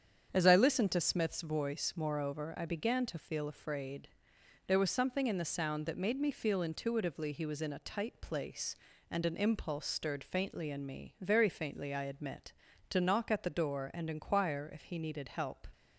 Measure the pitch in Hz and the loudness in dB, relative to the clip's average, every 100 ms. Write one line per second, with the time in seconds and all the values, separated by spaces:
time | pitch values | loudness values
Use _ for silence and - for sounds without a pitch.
0 | _ _ _ 190 180 180 269 - 202 175 | _ _ _ 6 8 10 8 6 2 2
1 | - 180 165 - 156 156 143 143 - - | 2 0 0 -2 -2 -2 0 -2 -4 -2
2 | 156 147 143 147 156 - 165 160 220 254 | -2 0 -2 -4 -6 -6 -4 -2 0 0
3 | 247 160 - 156 147 - - 143 135 143 | -2 -6 -4 -2 -2 -6 -6 -4 -6 -8
4 | 139 _ _ _ - - - 190 190 - | -12 _ _ _ -20 -18 2 4 4 2
5 | 254 277 262 190 170 - 156 151 156 160 | 0 2 0 0 -2 0 0 0 -2 0
6 | 190 269 294 - 220 196 165 160 233 233 | 0 2 -2 0 2 2 0 0 0 2
7 | 180 - 151 147 156 147 151 139 - - | 0 -2 -4 -2 -2 -2 -4 -4 -6 -4
8 | 220 _ - 151 139 - - - - - | -4 _ -4 -4 -4 -6 -6 -8 -18 -20
9 | _ 170 165 165 214 220 - 147 - - | _ 0 0 2 2 2 -2 -4 -4 -4
10 | 156 143 - 185 190 - 156 143 139 135 | -2 -4 -2 -2 -2 -4 -4 -4 -6 -8
11 | 139 _ 185 220 214 - 151 - 143 139 | -12 _ 2 4 4 0 -6 -4 -4 -4
12 | 139 139 143 127 - _ - - - 185 | -4 -4 -6 -8 -14 _ -20 -20 -2 0
13 | 180 214 - 214 180 151 151 139 135 - | 4 2 2 0 0 0 0 -2 -4 -4
14 | 160 156 - 202 180 143 143 - - 170 | -4 -4 0 2 2 -2 -4 -12 -8 -4
15 | 160 147 135 - 139 - - - _ | -4 -6 -6 -4 -4 -6 -16 -18 _